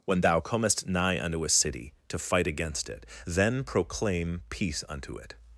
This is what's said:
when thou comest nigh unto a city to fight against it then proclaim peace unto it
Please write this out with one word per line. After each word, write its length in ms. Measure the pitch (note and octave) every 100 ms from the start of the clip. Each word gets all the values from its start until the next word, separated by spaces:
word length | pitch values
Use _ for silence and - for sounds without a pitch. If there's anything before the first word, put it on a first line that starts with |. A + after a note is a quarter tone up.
when 160 | - F#2
thou 180 | F2 E2
comest 480 | - A2+ A2 - -
nigh 360 | F2+ F#2 E2+
unto 200 | E2 E2
a 60 | D#2
city 440 | - D2+ C2 A#1+ - _
to 100 | F2
fight 300 | - F#2 F2
against 420 | D2 D#2+ - -
it 160 | - - -
then 400 | - F2 G#2 B2+
proclaim 800 | C3 G#2 E2+ - G#2+ F2 E2+ E2+ -
peace 360 | - F#2+ D2 -
unto 300 | C#2+ - A1
it 180 | - - -